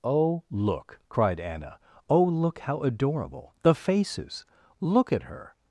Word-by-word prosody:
"Oh, 160 +7 +2
look!" 105 -1 -3
cried 100 -7 +1
Anna. 80 -5 -10 0.3
"Oh, 165 +5 +7
look 170 -2 0
how 140 +2 -4
adorable, 140 +3 -2
the 165 -1 +7
faces! 200 - -2 0.3
Look 200 +8 +3
at - - 0
her." - - -16
155 Hz, 135 wpm, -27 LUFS, 110-170 Hz, 0.3 s, Oh